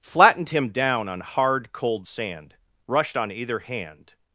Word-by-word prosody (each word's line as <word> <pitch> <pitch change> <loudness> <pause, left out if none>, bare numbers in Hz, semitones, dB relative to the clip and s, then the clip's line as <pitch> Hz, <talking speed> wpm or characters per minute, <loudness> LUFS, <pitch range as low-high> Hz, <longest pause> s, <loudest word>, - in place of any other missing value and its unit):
Flattened 175 -3 +7
him 150 -6 0
down 125 -2 0
on 90 -1 -7
hard 130 +4 -1
cold 110 -6 -4
sand 85 -8 -8 0.3
rushed - - 0
on - - -2
either 120 +1 -5
hand. 95 -12 -10
120 Hz, 150 wpm, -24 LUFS, 95-130 Hz, 0.3 s, Flattened